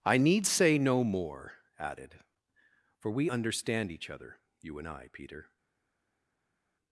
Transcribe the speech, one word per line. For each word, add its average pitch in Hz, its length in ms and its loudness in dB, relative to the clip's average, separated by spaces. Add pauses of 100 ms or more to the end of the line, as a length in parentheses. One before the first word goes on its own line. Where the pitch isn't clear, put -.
'I 113 140 4
need 180 300 4
say 160 300 4
no 131 260 4
more,' 87 500 -4 (240)
added, 69 460 -10 (760)
'for 107 120 -6
we 139 180 0
understand 113 640 -2
each - 180 -12
other 64 300 -14 (220)
you 76 180 -10
and 78 80 -10
I, 71 240 -12
Peter.' 69 400 -16 (1400)